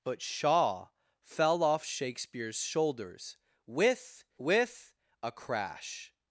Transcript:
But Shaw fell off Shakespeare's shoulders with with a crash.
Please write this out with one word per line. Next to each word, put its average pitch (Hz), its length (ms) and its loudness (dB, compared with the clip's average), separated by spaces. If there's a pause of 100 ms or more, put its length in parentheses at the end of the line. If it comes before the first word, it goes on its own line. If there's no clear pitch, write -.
But 127 180 -4
Shaw 143 640 2 (320)
fell 165 440 2
off 156 200 4
Shakespeare's 120 760 -6
shoulders 117 800 -2 (280)
with 202 580 0 (140)
with 220 580 0 (260)
a 117 100 -4
crash. - 840 -8 (160)